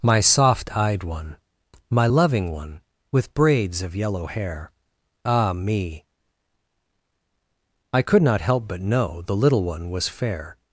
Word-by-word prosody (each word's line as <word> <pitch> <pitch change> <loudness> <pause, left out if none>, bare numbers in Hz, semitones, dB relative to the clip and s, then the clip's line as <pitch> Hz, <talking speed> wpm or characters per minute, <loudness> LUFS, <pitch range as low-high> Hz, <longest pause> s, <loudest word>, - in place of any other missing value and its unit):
My 115 -2 +5
soft 130 +2 +5
eyed 105 -3 -1
one, 80 -3 -10 0.5
my 120 0 +3
loving 120 - +2
one, 75 0 -12 0.3
with 130 -2 -1
braids 120 - +2
of 95 0 -8
yellow 100 -5 -4
hair 85 -7 -8 0.5
Ah 120 -4 +2
me! 90 -4 -5 1.9
I 130 - +4
could 205 +8 +4
not 120 -9 +3
help 125 -2 -1
but 90 -1 -8
know 100 -5 -2
the 100 +3 -4
little 125 -3 +3
one 85 0 -7
was 90 -1 -1
fair. 90 -11 -7
100 Hz, 140 wpm, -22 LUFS, 85-120 Hz, 1.9 s, My